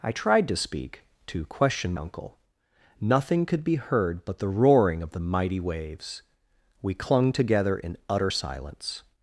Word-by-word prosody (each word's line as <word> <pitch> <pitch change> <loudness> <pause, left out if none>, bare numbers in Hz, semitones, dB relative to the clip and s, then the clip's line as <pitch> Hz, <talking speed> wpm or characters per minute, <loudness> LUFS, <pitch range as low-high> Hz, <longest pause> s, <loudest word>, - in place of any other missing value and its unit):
I - - -2
tried - - +3
to - - -2
speak, 65 - -5 0.2
to 80 - -6
question 125 - 0
uncle. 80 +1 -11 0.6
Nothing 135 +10 +2
could 170 -3 -1
be 165 0 +1
heard 90 - -1
but 95 - -8
the 100 - -3
roaring 105 -6 +6
of 80 -1 -9
the 90 - -8
mighty 90 +2 -1
waves. 80 -3 -7 0.6
We 95 -1 -3
clung 130 +4 +3
together 105 -7 +2
in 85 +1 -9
utter 100 -1 0
silence. - - -6
95 Hz, 155 wpm, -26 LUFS, 85-130 Hz, 0.6 s, roaring